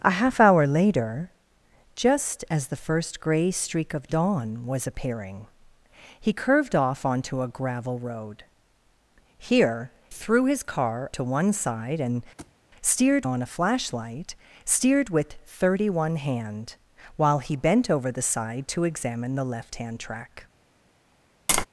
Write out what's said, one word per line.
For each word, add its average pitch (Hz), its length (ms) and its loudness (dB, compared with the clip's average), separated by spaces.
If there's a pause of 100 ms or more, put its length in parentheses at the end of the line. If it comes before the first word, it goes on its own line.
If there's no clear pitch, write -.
A 185 140 2
half 240 220 2
hour 190 260 8
later, 143 640 2 (640)
just - 540 0
as 151 200 -2
the - 140 -8
first 165 360 -2
gray 160 320 2
streak - 420 -4
of 147 140 -6
dawn 151 580 0
was 131 220 -4
appearing, 104 580 -8 (760)
he 214 140 0
curved 269 420 0
off 135 300 0
onto 127 380 -2
a 127 40 -4
gravel 123 520 -6
road. 113 420 -10 (960)
Here 135 540 2 (160)
threw 240 360 2
his 269 180 2
car 123 480 -2
to - 120 -6
one 143 300 2
side 123 480 -4
and, 120 240 -2 (560)
steered 262 460 2
on 175 160 -2
a 120 100 -8
flashlight, 151 840 -4 (300)
steered 262 460 2
with 151 260 0 (100)
thirty 190 440 2
one 165 260 0
hand 113 600 -6 (400)
while 147 220 4
he 147 160 -4
bent 180 360 2
over 131 200 2
the 123 120 -6
side 117 460 -4
to 170 160 -2
examine 127 500 -4
the 135 100 -2
left 117 300 -8
hand 117 240 -10
track. - 460 -12 (1300)